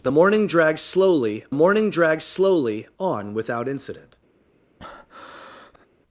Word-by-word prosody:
The 130 - -1
morning 200 +8 +3
dragged 155 -2 +2
slowly 155 - +1
morning 200 +8 +2
dragged 160 -2 +1
slowly 155 - 0
on 105 - -5
without 120 +2 -6
incident. 135 0 -7
155 Hz, 100 wpm, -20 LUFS, 130-185 Hz, -, morning